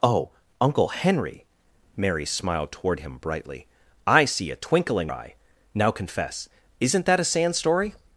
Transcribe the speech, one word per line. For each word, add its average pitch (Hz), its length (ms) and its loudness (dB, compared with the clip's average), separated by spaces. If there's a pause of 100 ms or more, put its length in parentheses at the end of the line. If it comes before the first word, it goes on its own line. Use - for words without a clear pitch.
"Oh, 110 300 2 (280)
Uncle 127 280 2
Henry," 156 580 -2 (500)
Mary 90 300 -2
smiled 78 460 -4
toward 87 300 -4
him 69 180 -14
brightly, 76 480 -8 (400)
"I 139 180 6
see 92 240 -4
a 65 60 -6
twinkle 160 420 0
in 82 120 -2
eye. 60 260 -10 (380)
Now 107 180 4
confess, - 580 -6 (320)
isn't 175 240 2
that 180 160 4
a 165 80 0
sand 170 260 2
story?" 185 380 0 (220)